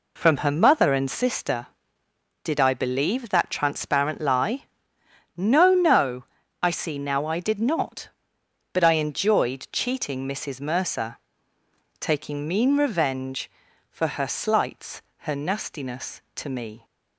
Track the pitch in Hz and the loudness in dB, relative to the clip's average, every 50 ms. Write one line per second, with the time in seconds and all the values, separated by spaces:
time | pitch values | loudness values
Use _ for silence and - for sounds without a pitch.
0 | _ _ _ - - 165 147 131 - 143 143 156 196 262 311 - 196 147 135 135 | _ _ _ 2 2 2 2 4 0 -2 2 6 6 6 6 6 4 2 4 2
1 | 135 131 - - 247 254 - - - - 131 120 123 - _ _ _ _ _ _ | 0 -2 -2 -2 -2 -2 -2 -4 -4 -4 -4 -4 -6 -12 _ _ _ _ _ _
2 | _ _ _ _ _ _ _ _ _ - 151 - 135 131 131 123 135 123 127 135 | _ _ _ _ _ _ _ _ _ -4 2 4 4 2 2 2 -2 -2 0 0
3 | 143 170 226 262 254 214 - 175 - - - - - 143 139 - - _ 147 139 | 0 0 -2 -4 -2 0 0 0 0 0 -4 -2 -2 -2 -2 -4 -4 _ 0 0
4 | 143 151 156 - 156 143 131 127 131 180 240 277 - _ _ _ _ _ _ _ | 0 0 -2 -2 0 0 2 2 2 0 -2 -6 -8 _ _ _ _ _ _ _
5 | _ _ _ _ _ _ _ 165 180 214 254 302 359 370 370 370 349 320 254 175 | _ _ _ _ _ _ _ -4 0 2 4 6 6 6 4 4 4 4 4 4
6 | 147 131 123 127 - _ _ _ _ _ _ _ - 175 170 - - 165 147 143 | 4 2 -4 -6 -10 _ _ _ _ _ _ _ -2 -2 -2 -2 -6 -6 -4 -4
7 | 143 143 139 139 147 156 160 170 170 - 220 202 226 247 320 302 - - - - | -2 0 0 0 0 0 -4 -2 -2 -2 -2 0 0 0 0 0 -2 -4 -8 -16
8 | - - _ _ _ _ _ _ _ _ _ _ _ _ _ 185 170 165 165 156 | -18 -18 _ _ _ _ _ _ _ _ _ _ _ _ _ 2 4 4 4 4
9 | 151 151 139 - - 208 214 175 127 123 131 131 - _ - - - 247 262 247 | 0 -2 -2 0 2 2 4 4 4 2 -2 -6 -12 _ -6 -4 -2 -2 -2 -4
10 | - - 135 127 135 135 139 - - 147 131 120 139 151 165 180 185 - - 135 | -4 -4 -4 -4 -4 -4 -6 -6 -6 -8 -8 -6 -4 -2 -2 -2 -2 -2 -4 -4
11 | 113 113 120 _ _ _ _ _ _ _ _ _ _ _ _ _ _ _ _ _ | -6 -6 -8 _ _ _ _ _ _ _ _ _ _ _ _ _ _ _ _ _
12 | - - 156 143 - - 147 143 147 156 175 208 240 269 285 285 294 262 196 170 | -2 0 0 -2 -2 -6 -6 -4 -4 -2 0 2 4 4 4 4 2 2 2 2
13 | 151 135 131 131 131 131 131 - - _ _ _ _ _ _ _ _ _ _ - | 2 2 0 -2 -6 -6 -6 -8 -10 _ _ _ _ _ _ _ _ _ _ -2
14 | 165 151 - - 139 127 - - - 214 220 202 131 127 - _ - - - - | -2 -2 0 -4 -4 -4 -4 -6 -2 2 2 2 2 0 -6 _ -16 -16 -16 -16
15 | _ _ _ _ - - 143 143 143 165 202 202 - - - 156 135 127 123 131 | _ _ _ _ -6 -4 -4 -2 -2 -4 -4 -4 -6 -10 -10 -8 -8 -8 -8 -8
16 | - - - - _ _ _ - - 143 131 123 117 110 107 113 _ _ _ _ | -10 -14 -14 -18 _ _ _ -10 -6 -6 -4 -4 -6 -8 -12 -16 _ _ _ _
17 | _ _ _ | _ _ _